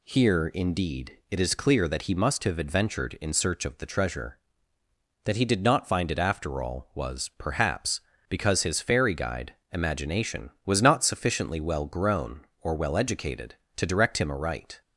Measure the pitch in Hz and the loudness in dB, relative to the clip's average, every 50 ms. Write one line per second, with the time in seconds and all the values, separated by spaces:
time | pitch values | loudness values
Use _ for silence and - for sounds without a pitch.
0 | _ - - 135 127 110 92 82 80 82 - 90 92 90 85 101 95 82 69 64 | _ 0 4 6 6 6 6 4 2 0 0 0 0 0 2 0 0 -2 -2 -6
1 | 64 - - _ _ _ 101 90 92 82 - - - 139 143 117 87 78 78 78 | -8 -10 -16 _ _ _ 0 0 2 0 0 0 4 4 4 4 4 2 0 -2
2 | - - 92 87 104 135 - - - 104 85 82 78 71 - 92 104 104 - - | -2 -2 0 2 2 0 0 0 -2 -2 -2 -2 -4 0 2 2 2 2 -2 -4
3 | 65 62 - - - 78 76 - - 92 85 _ - 80 71 - - - - - | -6 -6 -6 -8 -6 -2 -2 0 0 0 -2 _ -6 -8 -8 -8 -12 -4 -2 0
4 | 98 85 - 71 57 62 - _ _ _ _ _ _ _ _ _ _ _ _ _ | 0 0 -2 -6 -8 -10 -12 _ _ _ _ _ _ _ _ _ _ _ _ _
5 | _ _ _ _ _ - 101 110 127 113 120 92 95 117 135 135 - - 95 90 | _ _ _ _ _ -2 0 0 2 2 0 2 4 2 2 2 2 0 0 0
6 | 87 78 78 78 87 95 - - - 76 67 67 62 62 62 64 - _ _ - | 0 0 0 0 0 0 0 -2 -6 -6 -4 -4 -4 -4 -6 -8 -10 _ _ -6
7 | 67 64 65 65 - - _ _ - 76 71 - 117 95 64 - - - - - | -6 -6 -6 -6 -8 -10 _ _ -6 -4 0 2 0 0 0 -2 -4 -4 -4 -4
8 | _ _ _ _ _ _ 95 92 - 104 95 - - 90 78 - - - 123 123 | _ _ _ _ _ _ -6 0 2 2 2 2 2 0 -2 -2 0 2 4 4
9 | 131 113 85 73 64 60 60 60 62 - - _ _ _ - 90 82 80 76 - | 4 2 0 -2 -4 -4 -4 -6 -8 -10 -14 _ _ _ -4 -2 -2 -2 -2 -2
10 | 73 71 87 104 113 - - - - - _ _ _ 95 98 98 113 139 156 131 | -4 -2 -2 -2 -2 -2 -6 -8 -10 -12 _ _ _ 0 2 6 6 6 6 6
11 | - - - - - 123 - - 101 - 80 80 76 85 80 73 73 71 - 87 | 2 -2 -2 0 -2 -2 -2 0 -4 -4 -4 -4 -2 -2 -2 -2 -2 -4 -4 0
12 | 95 104 104 85 65 57 69 71 - _ _ _ - 82 80 76 80 73 73 98 | 0 2 2 0 -2 -6 -10 -14 -18 _ _ _ -4 -4 -2 0 -2 0 0 0
13 | 123 127 95 - - 76 64 - 58 - - _ _ _ _ - - 87 92 98 | 0 0 -4 -4 -4 -6 -6 -6 -10 -14 -16 _ _ _ _ -6 -2 0 4 2
14 | 110 - - - 87 76 71 69 76 82 80 - - _ - - _ _ _ | 2 2 2 -2 -2 -2 -2 -4 -4 -4 -4 -6 -10 _ -20 -20 _ _ _